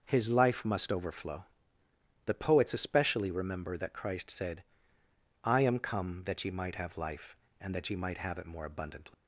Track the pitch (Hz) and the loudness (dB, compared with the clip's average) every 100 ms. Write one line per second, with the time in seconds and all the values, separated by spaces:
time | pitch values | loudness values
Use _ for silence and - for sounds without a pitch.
0 | - 131 110 120 127 120 110 98 - 95 | 2 2 4 6 6 4 -2 0 0 -2
1 | 87 - 78 76 - _ _ _ _ _ | -4 -8 -10 -10 -12 _ _ _ _ _
2 | _ _ - 107 - 156 120 120 - 147 | _ _ -4 -2 6 6 6 0 4 4
3 | 147 117 98 87 92 92 90 87 92 - | 4 2 0 0 -2 -4 -4 -4 -6 -4
4 | 104 92 - - 90 82 - _ _ _ | -4 -4 -6 -4 -4 -6 -14 _ _ _
5 | _ _ _ _ 113 127 135 123 - 107 | _ _ _ _ 2 4 6 2 -2 -2
6 | 90 90 92 92 98 92 92 - 87 - | -2 -4 -6 -4 -4 -4 -6 -6 -8 -6
7 | 78 78 - - _ _ 98 90 - 98 | -6 -6 -14 -20 _ _ -6 -4 -4 -4
8 | 92 90 95 87 82 82 76 76 78 73 | -4 -4 -6 -6 -8 -10 -8 -8 -8 -10
9 | - _ | -18 _